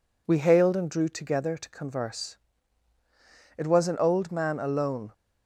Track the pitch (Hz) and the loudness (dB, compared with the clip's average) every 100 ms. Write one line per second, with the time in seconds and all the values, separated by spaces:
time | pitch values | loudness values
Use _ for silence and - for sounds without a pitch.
0 | _ _ - 160 160 170 180 185 170 165 | _ _ -2 2 6 6 6 2 -4 -2
1 | 160 - 151 143 156 160 - - 143 131 | -4 -4 -4 -2 -2 -8 -12 -12 -8 -6
2 | 113 - - - _ _ _ _ _ _ | -6 -8 -14 -16 _ _ _ _ _ _
3 | _ _ _ _ _ - 156 175 175 165 | _ _ _ _ _ -8 2 2 2 2
4 | 165 180 185 170 156 151 139 143 143 127 | 2 2 -2 -4 -2 -2 -2 -2 -2 -4
5 | 107 _ _ _ | -10 _ _ _